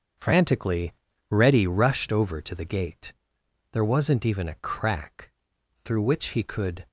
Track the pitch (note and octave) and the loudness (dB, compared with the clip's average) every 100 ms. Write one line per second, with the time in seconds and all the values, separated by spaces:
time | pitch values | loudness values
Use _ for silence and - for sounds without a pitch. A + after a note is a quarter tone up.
0 | _ _ - F3 E3+ C#3+ G2 F2 E2+ _ | _ _ 2 2 4 0 0 -2 -4 _
1 | _ _ _ G#2 B2 C3+ F#2 F2+ B2+ C3+ | _ _ _ 4 6 6 4 2 2 2
2 | - G#2+ G2+ D#2 - F2 E2+ G2 F2 - | -2 0 0 -4 -8 -10 -6 -4 -4 -8
3 | - _ _ _ _ _ _ A2+ G#2+ C3+ | -14 _ _ _ _ _ _ -2 0 0
4 | D3 B2+ A#2 G2+ E2+ D#2 - - A2 F2 | 2 2 2 -2 -4 -8 -10 -4 -2 -2
5 | D2 - - _ _ _ _ _ - A2 | -8 -18 -20 _ _ _ _ _ -4 0
6 | G#2+ D#3 - A#2 - - F#2+ F2+ - | 0 0 -2 -4 -4 -4 -6 -6 -14